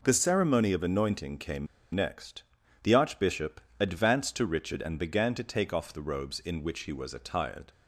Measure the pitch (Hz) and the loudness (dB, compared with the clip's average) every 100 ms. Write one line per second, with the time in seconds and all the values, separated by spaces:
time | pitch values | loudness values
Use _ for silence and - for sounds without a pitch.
0 | - 127 175 190 175 123 107 90 87 95 | 4 4 4 4 4 4 4 2 2 2
1 | 107 101 69 71 - 71 71 _ _ 92 | 2 0 -6 -10 -8 -6 -8 _ _ -2
2 | 87 - - - _ _ _ _ 101 120 | -2 -4 -16 -18 _ _ _ _ 4 4
3 | 147 - 95 - 78 - _ - 101 85 | 4 2 0 0 -6 -8 _ -2 -2 2
4 | 110 131 - - 113 80 - - 82 78 | 4 4 0 -2 0 0 -2 -6 -4 -4
5 | 82 104 117 123 117 113 92 85 - 80 | -2 0 0 -2 -4 -2 -2 -2 -4 -8
6 | 73 69 69 - 85 82 78 80 - 69 | -6 -6 -6 -8 -6 -4 -4 -6 -8 -8
7 | 65 64 - 90 71 - - _ | -8 -10 -6 -4 -4 -8 -16 _